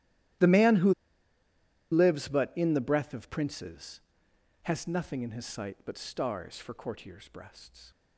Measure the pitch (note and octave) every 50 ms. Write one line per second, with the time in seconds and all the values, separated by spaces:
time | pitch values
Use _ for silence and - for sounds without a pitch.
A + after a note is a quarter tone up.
0 | _ _ _ _ _ _ _ _ F#3 F3 F3+ G3+ A3 A#3 A3+ F#3 E3+ G3 F#3 _
1 | _ _ _ _ _ _ _ _ _ _ _ _ _ _ _ _ _ _ E3 D#3+
2 | F3+ F3+ D#3+ C#3+ - - C#3 C#3+ B2+ - - - E3+ E3 D#3 C#3 A#2+ C#3 D3 D3
3 | C3+ - - A#2 - _ - D#3+ D3+ C3+ - - - F2 E2 D#2 - - - -
4 | _ _ _ _ _ _ _ _ _ _ _ _ _ - E3 - - E3+ E3+ F3+
5 | E3 - D3+ C3 A#2+ A#2 G#2+ A#2+ A#2 - - - G2+ G2+ F#2+ _ _ - - -
6 | - - - - C#3+ B2 G#2+ F#2 E2 D#2+ - - - - A#2 - - B2 G#2+ -
7 | - G2+ F2 G2+ - - - F2 - - _ - - - _ - - - _ _
8 | _ _ _